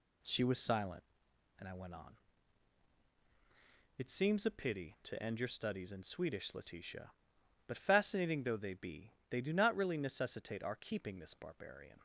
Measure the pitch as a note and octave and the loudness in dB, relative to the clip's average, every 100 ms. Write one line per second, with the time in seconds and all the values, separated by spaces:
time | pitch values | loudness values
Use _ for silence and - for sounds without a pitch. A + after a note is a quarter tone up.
0 | _ _ - - B2 B2 - A2 G2 F2 | _ _ -4 2 4 4 4 2 2 -6
1 | _ _ _ _ _ - F#2+ F2+ F#2 E2 | _ _ _ _ _ -14 -10 -8 -8 -10
2 | D2+ - _ _ _ _ _ _ _ _ | -12 -20 _ _ _ _ _ _ _ _
3 | _ _ _ _ _ - - - _ - | _ _ _ _ _ -20 -20 -20 _ -8
4 | B2 - G3 G#3 A3 - C3 G2 D#2+ - | -6 4 4 6 2 0 -2 0 -4 -10
5 | - - A2 A2+ B2 - A2 G2 F#2 G2 | -8 -4 -2 0 -2 0 -2 -2 -6 -8
6 | F2+ - F3 G2+ - - - E2+ - - | -8 -2 0 0 -4 -6 -8 -10 -8 -10
7 | - - _ _ _ _ - A#2+ - G3+ | -12 -20 _ _ _ _ -8 -4 6 6
8 | G3+ G3 F3 D#3 B2 A2 G2 F#2 F#2 D#2 | 6 2 2 2 2 0 0 -4 -6 -8
9 | F#2+ _ _ B2 C3+ E3+ A3+ F#3+ F#3 D#3+ | -14 _ _ -2 2 4 4 4 2 2
10 | C3+ - B2+ A2 - G2+ F#2+ G#2+ - A3 | 0 0 -2 -2 -6 -4 -4 -4 -4 -4
11 | A2+ F#2 D#2 - D#2 - D2 C2+ C#2+ G1+ | -2 -8 -10 -10 -14 -12 -14 -14 -16 -18